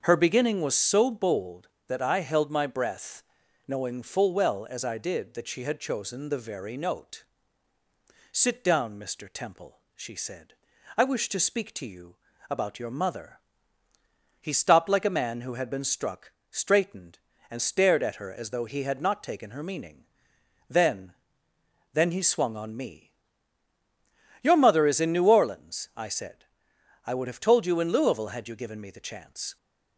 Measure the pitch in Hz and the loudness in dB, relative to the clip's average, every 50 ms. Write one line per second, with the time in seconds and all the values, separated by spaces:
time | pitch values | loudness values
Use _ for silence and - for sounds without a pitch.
0 | - - 175 151 175 170 180 240 247 233 214 190 156 139 - - - - - 202 | 6 6 6 6 6 4 4 4 2 2 0 0 0 0 0 0 0 2 4 4
1 | 233 262 233 - 202 185 156 110 92 90 87 90 - _ _ _ _ _ 127 127 | 4 4 0 0 0 2 2 2 0 -6 -14 -16 -20 _ _ _ _ _ -6 -4
2 | 131 131 165 196 160 123 160 156 151 147 151 147 147 139 120 131 123 110 95 - | -2 -2 -2 -2 -2 0 2 2 2 2 0 -2 -2 -2 -2 -2 -2 -2 -4 -8
3 | - - - - _ _ _ _ _ _ _ _ _ - 135 131 131 123 123 127 | -14 -16 -18 -18 _ _ _ _ _ _ _ _ _ -6 -4 -4 -4 -4 -6 -8
4 | 120 - - 190 202 190 175 196 196 147 104 98 107 - 127 123 - 123 113 113 | -10 -4 0 2 2 2 2 2 0 0 0 -2 -8 -10 -8 -6 -6 -6 -6 -4
5 | 104 175 185 135 98 - _ 120 113 - - 131 123 139 151 147 - - 135 107 | -4 -4 -4 -4 -6 -6 _ -12 -10 -10 -10 -8 -6 -6 -6 -6 -6 -6 -6 -6
6 | 101 - 123 131 147 147 143 127 113 113 104 95 95 104 120 135 160 180 127 80 | -6 -8 -10 -10 -6 -6 -6 -6 -6 -10 -10 -8 -8 -10 -8 -6 -4 -6 -6 -6
7 | - _ - - _ _ _ _ _ _ _ _ _ _ _ _ _ _ _ _ | -10 _ -20 -20 _ _ _ _ _ _ _ _ _ _ _ _ _ _ _ _
8 | _ _ _ _ _ _ - - - 247 240 240 _ 185 165 147 123 110 104 101 | _ _ _ _ _ _ -4 0 0 0 -2 0 _ 2 2 2 0 -4 -8 -12
9 | 104 - - - 104 95 _ - 127 110 90 - 87 69 _ _ _ _ _ - | -12 -12 -12 -12 -14 -16 _ -12 -12 -12 -12 -16 -20 -20 _ _ _ _ _ -16
10 | - - 107 - - - 98 85 80 _ _ _ _ _ _ _ _ - - - | -16 -14 -10 -10 -10 -10 -12 -14 -18 _ _ _ _ _ _ _ _ -6 0 0
11 | 254 262 269 226 - - - 185 - - _ 233 214 - _ - 143 110 92 90 | 0 0 0 -2 -2 -4 -2 -2 -2 -2 _ -6 -6 -6 _ -10 -10 -10 -12 -14
12 | 87 87 - _ _ _ _ _ - - 143 120 113 104 - - 120 117 120 147 | -16 -18 -20 _ _ _ _ _ -10 -8 -4 -4 -4 -6 -6 -8 -10 -8 -4 -2
13 | 185 185 127 92 78 - - _ _ _ _ _ _ _ _ _ _ _ _ _ | -2 -4 -4 -6 -14 -16 -20 _ _ _ _ _ _ _ _ _ _ _ _ _
14 | _ _ _ _ _ _ _ _ _ 151 143 - - - 170 170 170 - 196 196 | _ _ _ _ _ _ _ _ _ -4 -4 -2 6 6 6 6 6 4 0 2
15 | 190 208 185 156 127 117 117 120 120 131 120 120 131 117 143 135 139 - - - | 2 0 0 0 -2 -2 -4 -6 -8 -8 -6 -6 -6 -6 -6 -6 -4 -4 -4 -4
16 | - 107 92 _ - - _ _ _ _ - - - - 196 208 190 - - 98 | -4 -6 -6 _ -18 -20 _ _ _ _ -10 -10 2 4 4 4 4 0 -10 -18
17 | 90 85 - _ _ _ _ _ _ _ 117 120 - - - - 190 190 170 139 | -18 -18 -20 _ _ _ _ _ _ _ -8 -6 -6 -2 2 4 6 6 6 4
18 | 127 110 - - 104 95 95 - 117 107 123 120 120 110 135 143 131 139 139 131 | 2 -2 -4 -6 -10 -10 -8 -10 -8 -6 -4 -6 -6 -4 -4 -4 -4 -4 -4 0
19 | 151 190 208 - - - 110 98 113 101 113 139 151 185 196 160 98 80 76 - | 0 -2 -2 -2 -6 -10 -8 -8 -10 -12 -10 -10 -8 -8 -8 -10 -10 -14 -18 -20
20 | _ _ _ _ _ _ _ _ _ _ _ _ _ _ 127 170 175 156 113 95 | _ _ _ _ _ _ _ _ _ _ _ _ _ _ 4 4 4 4 2 -2
21 | 95 92 - _ _ _ _ _ _ _ _ _ _ _ _ _ _ _ _ 147 | -12 -18 -20 _ _ _ _ _ _ _ _ _ _ _ _ _ _ _ _ 2
22 | 165 175 165 190 180 - - - 139 117 110 107 107 110 110 120 135 104 78 78 | 2 2 0 0 -2 -2 0 0 0 -2 -2 -6 -10 -8 -8 -8 -8 -10 -10 -16
23 | _ _ _ _ _ _ _ _ _ _ _ _ _ _ _ _ _ _ _ _ | _ _ _ _ _ _ _ _ _ _ _ _ _ _ _ _ _ _ _ _
24 | _ _ _ _ _ _ - - - 277 349 320 269 233 160 160 151 147 135 - | _ _ _ _ _ _ -20 -2 4 6 6 8 8 8 8 8 4 4 4 2
25 | 160 165 170 175 175 196 226 214 160 110 95 73 65 82 - - - _ _ 120 | 2 2 2 4 8 8 8 8 6 4 -2 -10 -14 -14 -12 -12 -12 _ _ -12
26 | 110 104 - - 107 82 - _ _ _ _ _ _ _ _ _ _ _ _ _ | -10 -8 -8 -8 -10 -10 -14 _ _ _ _ _ _ _ _ _ _ _ _ _
27 | _ 113 127 127 127 123 120 - - 214 240 240 170 180 175 165 170 170 185 277 | _ -6 -4 -4 -4 -6 -8 -2 4 4 4 4 4 0 0 0 0 2 2 2
28 | 320 233 151 110 107 101 107 123 104 - 113 95 123 104 107 107 104 98 - 98 | 2 2 2 0 -4 -6 -8 -10 -10 -10 -10 -8 -8 -8 -8 -10 -12 -14 -16 -14
29 | - - - 95 82 _ _ - - - - _ _ _ _ _ _ _ _ | -14 -12 -14 -14 -16 _ _ -12 -12 -12 -12 _ _ _ _ _ _ _ _